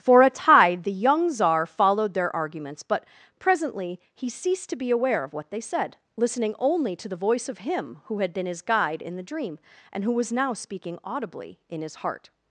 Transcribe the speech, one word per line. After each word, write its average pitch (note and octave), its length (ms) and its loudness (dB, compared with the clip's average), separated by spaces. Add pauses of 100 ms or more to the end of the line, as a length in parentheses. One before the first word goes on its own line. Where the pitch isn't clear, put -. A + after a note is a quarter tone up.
For B3+ 220 8
a C4 80 6
tide F3+ 520 6
the G3+ 80 -2
young C#4 380 2
Tsar E3+ 380 2
followed G3+ 480 2
their F3+ 200 -2
arguments, D3+ 460 -6
but - 240 -4 (320)
presently C4 640 -2 (160)
he B3+ 140 -6
ceased - 420 -4
to D#4 40 -4
be B3 140 -6
aware A#3 340 2
of C#3 80 -10
what D3+ 200 -10
they G#3+ 100 -8
said, B3 340 -6 (220)
listening A3 400 -2
only C4+ 380 0
to - 120 -14
the F#3+ 80 -6
voice G#3+ 320 0
of A#3+ 120 -10
him F#3 460 -6
who G#3+ 120 -6
had F#3+ 160 -2
been F#3 140 -4
his F3 160 -8
guide F3 400 0
in F3 120 -10
the F#3 60 -10
dream, F#3+ 380 -8 (340)
and G3 100 -6
who A3+ 80 -2
was A#3+ 200 -2
now B3+ 220 -2
speaking F3+ 500 -10
audibly G3 560 -10 (100)
in D#3+ 140 -8
his D#3 120 -10
heart. - 360 -8 (180)